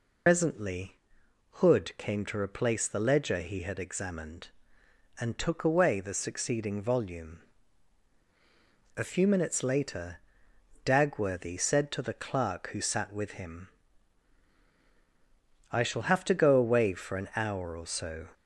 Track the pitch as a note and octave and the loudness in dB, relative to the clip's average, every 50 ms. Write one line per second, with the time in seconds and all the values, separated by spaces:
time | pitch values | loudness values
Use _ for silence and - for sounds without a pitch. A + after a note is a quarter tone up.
0 | _ _ _ _ _ F3 F3 F3 F3 D3+ - G#2 G#2+ F#2+ F2+ F2+ F#2+ - - _ | _ _ _ _ _ 4 6 6 2 -2 -2 -4 -6 -6 -4 -6 -8 -10 -14 _
1 | _ _ - _ _ _ _ _ _ _ _ - - F3 D3 G#2 E2+ - - - | _ _ -20 _ _ _ _ _ _ _ _ 4 6 8 8 6 4 -4 -12 -8
2 | - - G#2 G#2 G2+ - - G#2 G2+ F#2+ - - B2+ A#2+ A2+ G#2 - - - G2+ | -4 -2 -2 -2 -2 -4 -2 -4 -4 -4 -2 0 0 0 2 0 -2 -4 -2 0
3 | G#2+ B2 C#3 D3+ D3 - G#2 F2 E2 E2 G2 F#2 E2+ F#2+ F#2+ F#2 F2+ F2 - - | 2 4 2 2 2 0 -2 -2 -2 -6 -6 -6 -6 -6 -6 -6 -8 -8 -8 -8
4 | G2+ F#2 F2 D#2+ D#2+ D#2 E2 - - - - - - _ - - _ _ _ _ | -8 -6 -8 -8 -10 -12 -14 -16 -18 -20 -20 -20 -20 _ -20 -20 _ _ _ _
5 | _ _ - - A#2+ A#2 A2 - - E3+ D#3+ - - D#3+ D#3+ F3 F#3 D#3 A2 G2 | _ _ -10 -6 -6 -6 -4 -2 -2 -2 -2 0 0 2 4 6 4 4 4 0
6 | F#2 G2+ F#2 - - A#2+ - - - - B2 A2+ G#2+ G#2 G2+ G#2 G2+ A#2+ B2+ B2+ | -4 -4 -6 -4 -6 -6 -6 -6 -4 -2 -2 -2 -2 -2 -4 -2 0 0 0 0
7 | A2 F2+ F2 E2+ E2 D#2+ E2 E2 - _ _ _ _ _ _ _ _ _ _ _ | 0 -4 -8 -10 -12 -14 -16 -18 -20 _ _ _ _ _ _ _ _ _ _ _
8 | _ _ _ _ _ _ _ _ _ _ _ _ _ _ _ _ _ _ - - | _ _ _ _ _ _ _ _ _ _ _ _ _ _ _ _ _ _ -6 -6
9 | A2+ - - F3 F#3 G3+ G3+ F#3 D#3+ - - - - B2+ C3 C#3+ C#3 - - F#2 | -6 -2 0 2 4 4 4 2 2 0 -2 -2 0 0 0 0 0 -2 -6 -8
10 | E2+ F2 E2+ - - _ _ _ - - - - _ _ - - - - C3 C#3 | -8 -10 -12 -16 -18 _ _ _ -20 -20 -20 -20 _ _ -20 -6 0 4 6 6
11 | D3+ D3 - - G#2 F#2+ F#2 F2 - F2 F2+ F2+ - - - C#3+ D3 D3 - - | 4 4 2 -2 -2 -2 -2 -4 -6 -8 -4 -4 0 2 2 2 2 0 -4 -6
12 | B2 - G#2 - - - - C3+ B2 G2+ F2+ - - - - G#2 - - - A2+ | -4 -6 -6 -8 -8 -2 0 0 0 0 -2 -4 -8 -8 -6 -4 -4 -2 -2 -2
13 | G#2 - G2+ G#2 G#2 - - - F#2+ E2 E2 F2 F#2 - _ _ _ _ _ - | -4 -4 -4 -6 -6 -6 -8 -12 -12 -12 -12 -14 -16 -18 _ _ _ _ _ -20
14 | _ _ _ _ _ _ _ _ _ _ _ _ _ _ _ _ _ _ _ _ | _ _ _ _ _ _ _ _ _ _ _ _ _ _ _ _ _ _ _ _
15 | _ _ _ _ _ _ _ _ _ _ _ _ - _ - A#2 A#2+ - - A#2 | _ _ _ _ _ _ _ _ _ _ _ _ -12 _ 0 0 0 0 -2 -4
16 | G#2+ - F#3 F3+ - - F#3+ E3+ D#3+ D3 C#3 B2+ B2 A2+ A#2+ A#2+ A2+ G2+ F2+ - | 2 2 2 2 2 -2 2 6 6 6 8 6 6 6 4 4 4 2 0 -4
17 | - - G2 F#2+ G2 - - A2+ A2 G#2+ G2+ F#2+ F2+ E2+ E2 E2+ E2+ - - - | -8 -6 -6 -6 -6 -4 -4 -2 -2 -2 -2 -4 -4 -6 -8 -10 -8 -8 -8 -6
18 | G2 E2 D#2+ D#2+ D#2+ - - _ _ | -6 -8 -8 -10 -12 -16 -18 _ _